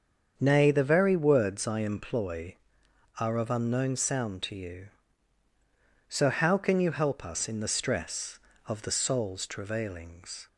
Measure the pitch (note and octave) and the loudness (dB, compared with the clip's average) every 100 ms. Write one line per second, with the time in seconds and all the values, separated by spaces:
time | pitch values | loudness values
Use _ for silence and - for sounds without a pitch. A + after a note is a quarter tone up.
0 | _ _ _ _ C3 D3 D3 C#3+ C3+ E3 | _ _ _ _ 4 6 6 6 4 4
1 | G3 F#3 D3 C#3 G2+ G2+ - A2 G#2+ G#2 | 6 4 6 6 4 -2 -4 -2 -2 -4
2 | - B2+ F#2 E2+ F2 - _ _ _ _ | -2 -2 -2 -6 -8 -14 _ _ _ _
3 | _ - A2+ A#2 A#2 A#2+ A#2 B2 C3 B2+ | _ -4 -2 0 0 0 0 0 0 -2
4 | - C3+ A2+ F#2 - G2+ F2+ F2+ G2+ _ | -2 0 -2 -4 -8 -8 -10 -12 -16 _
5 | _ _ _ _ _ _ _ _ _ _ | _ _ _ _ _ _ _ _ _ _
6 | _ - C#3 - E3 F#3+ G3 F#3 F3 D3 | _ 0 0 2 2 2 2 2 2 0
7 | D3+ - F2 E2 - A2 G#2+ - - G2+ | -2 -2 -8 -6 -6 -4 -4 -2 0 -2
8 | D#2 - - - _ _ - G#2+ - - | -2 -10 -10 -14 _ _ -8 -6 -4 -2
9 | - C3 G#2 F#2 - - G2+ A2 G#2+ F2 | 0 -2 -2 -6 -8 -8 -6 -4 -4 -8
10 | E2 E2+ F2 - - | -14 -16 -16 -16 -16